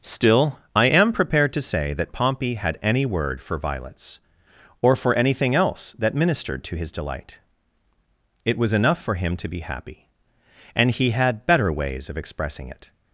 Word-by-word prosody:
Still, 130 +5 +3 0.2
I 110 +4 +6
am 200 - +6
prepared 150 -8 +2
to 150 - -1
say 75 - -2
that - - -5
Pompey 130 0 -1
had 85 -8 -3
any 120 +6 +2
word 70 - -3
for 80 - -6
violets, 70 -4 -7 0.6
or 125 +2 +6
for 125 -1 +1
anything 130 +1 +2
else 185 +3 +1
that 110 +3 0
ministered 145 - -1
to 85 - -7
his 85 -1 -5
delight. 70 -5 -9 1.0
It 115 +1 0
was 115 -2 +1
enough 120 +11 +3
for 110 - -3
him 90 -1 -3
to 85 - -7
be 85 +1 -8
happy; 85 - -11 0.7
and 120 +2 +5
he 125 +1 +1
had 125 -2 0
better 170 - +4
ways 70 -3 -5
of - - -10
expressing 65 - -6
it. - - -17
115 Hz, 175 wpm, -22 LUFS, 80-130 Hz, 1.0 s, I